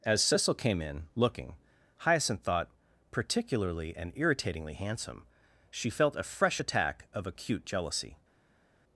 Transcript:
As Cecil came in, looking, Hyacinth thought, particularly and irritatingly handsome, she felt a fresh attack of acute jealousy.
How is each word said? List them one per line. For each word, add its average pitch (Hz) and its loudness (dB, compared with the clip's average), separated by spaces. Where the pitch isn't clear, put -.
As 110 4
Cecil 196 4
came 101 2
in, 76 -4
looking, 113 0
Hyacinth 151 2
thought, 87 0
particularly 92 -2
and 85 -6
irritatingly 90 -2
handsome, 92 -8
she - -4
felt 147 2
a 92 -4
fresh - 0
attack 90 0
of 95 -4
acute 92 -4
jealousy. 82 -4